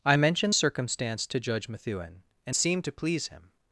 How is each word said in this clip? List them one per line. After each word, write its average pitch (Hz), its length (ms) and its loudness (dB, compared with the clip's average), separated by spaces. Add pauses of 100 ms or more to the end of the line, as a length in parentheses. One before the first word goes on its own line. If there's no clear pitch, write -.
I 143 140 6
mentioned 170 400 4
circumstance 123 720 -2
to 135 120 -2
Judge 113 280 -2
Methuen, 92 560 -8 (220)
and 131 100 -6
seemed 180 300 2
to 147 60 -2
please 160 360 -4
him. 87 240 -16 (200)